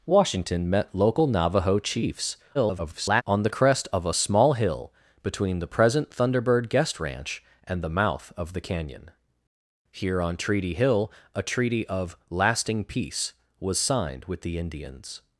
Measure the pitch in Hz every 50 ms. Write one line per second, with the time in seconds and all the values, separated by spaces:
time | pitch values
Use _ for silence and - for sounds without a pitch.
0 | _ - 175 202 185 - - 95 87 - 90 87 87 87 92 101 - - - 92
1 | 98 113 110 - 160 139 110 90 82 85 90 98 85 95 98 104 - - - 117
2 | - 113 - - - - - _ _ _ _ 143 117 107 92 87 85 80 - -
3 | - 101 101 117 - - 101 104 104 107 - - 131 135 135 - - - - 92
4 | 85 85 82 - - - 101 104 123 151 143 110 113 90 73 62 - - _ _
5 | _ _ _ _ - 101 - - 101 92 92 87 85 - - - 113 117 120 151
6 | 147 _ - - 123 127 127 127 117 127 120 120 120 110 - 127 160 - - -
7 | 82 71 65 64 76 - - - _ _ _ _ _ - 92 90 82 82 80 95
8 | 107 101 71 64 - - - - 87 82 92 90 - - 95 82 80 71 62 -
9 | - - _ _ _ _ _ _ _ _ _ _ _ _ _ _ _ _ _ -
10 | 104 92 92 90 87 85 85 - - - 104 101 92 90 80 82 123 139 120 101
11 | 110 - - - _ _ _ 104 - - - 127 123 120 120 113 104 - 95 95
12 | 92 87 92 _ _ _ 85 90 95 110 117 - - - 110 110 95 - - 131
13 | 92 67 - - - - _ _ _ _ _ _ - 95 90 - - - 139 123
14 | 90 73 65 67 - - 92 85 - 90 85 85 85 85 78 73 71 67 67 65
15 | - - - - _ _ _